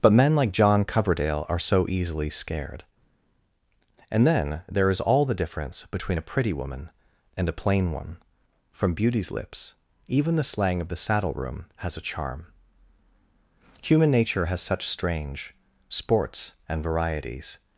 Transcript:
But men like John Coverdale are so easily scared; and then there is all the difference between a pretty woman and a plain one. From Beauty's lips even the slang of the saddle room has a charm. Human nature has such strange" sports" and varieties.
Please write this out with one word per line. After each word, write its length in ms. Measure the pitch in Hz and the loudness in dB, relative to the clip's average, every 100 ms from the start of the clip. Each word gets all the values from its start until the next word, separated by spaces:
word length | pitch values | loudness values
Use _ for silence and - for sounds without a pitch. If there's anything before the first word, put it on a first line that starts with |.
But 120 | 110 | 8
men 220 | 110 143 | 8 6
like 160 | 156 123 | 4 2
John 320 | 90 104 104 | 4 6 6
Coverdale 600 | 104 113 104 80 76 76 73 | 2 0 2 0 0 -2 -2
are 120 | 87 | 0
so 280 | - 95 90 | 4 4 2
easily 440 | 92 85 78 76 | -2 -2 -2 -2
scared; 520 | - - 80 69 - - _ _ _ _ _ _ _ _ _ _ _ _ | -2 -2 -4 -6 -12 -18 _ _ _ _ _ _ _ _ _ _ _ _
and 160 | 110 | 2
then 360 | 135 151 73 78 - | 4 4 -2 -6 -4
there 220 | 95 95 | 0 2
is 100 | 95 | 2
all 260 | - 131 | 2 2
the 100 | 139 | 2
difference 500 | 95 82 - 69 - - | -2 -4 -4 -8 -8 -8
between 260 | 95 - | -8 -4
a 140 | 85 - | -4 -2
pretty 240 | - 120 | -2 -2
woman 380 | 73 67 65 78 _ _ _ _ - | -4 -6 -8 -12 _ _ _ _ -4
and 120 | 87 | -4
a 100 | - | 0
plain 320 | 101 98 90 | 0 2 0
one. 260 | 73 - 85 _ _ _ _ _ | -2 -8 -14 _ _ _ _ _
From 220 | - 95 | -2 -2
Beauty's 380 | 82 113 117 92 | 2 0 0 -4
lips 440 | 53 - - - - _ _ - | -6 -8 -8 -8 -10 _ _ -2
even 300 | 127 151 165 | 0 2 0
the 120 | - | 0
slang 320 | - 98 90 | 2 0 0
of 80 | 87 | -2
the 80 | 85 | -2
saddle 360 | - 107 92 | 0 0 0
room 320 | 65 65 71 - - | -4 -6 -8 -14 -10
has 200 | 87 80 | -6 -6
a 40 | |
charm. 460 | - - 69 65 85 _ _ _ _ _ _ _ _ _ _ _ _ - | -8 -6 -6 -8 -14 _ _ _ _ _ _ _ _ _ _ _ _ -18
Human 260 | - 160 156 | 2 4 6
nature 380 | 127 113 98 85 | 4 2 0 0
has 140 | 90 | 0
such 260 | - 95 - | 0 0 0
strange" 680 | - 90 82 71 69 - _ _ _ _ | -2 -2 -4 -6 -10 -14 _ _ _ _
sports" 640 | - - 110 78 - - _ - | -6 0 0 0 -4 -4 _ -6
and 140 | 80 | -4
varieties. 760 | 80 80 82 78 64 65 - - _ | -2 -2 -2 -4 -6 -8 -8 -8 _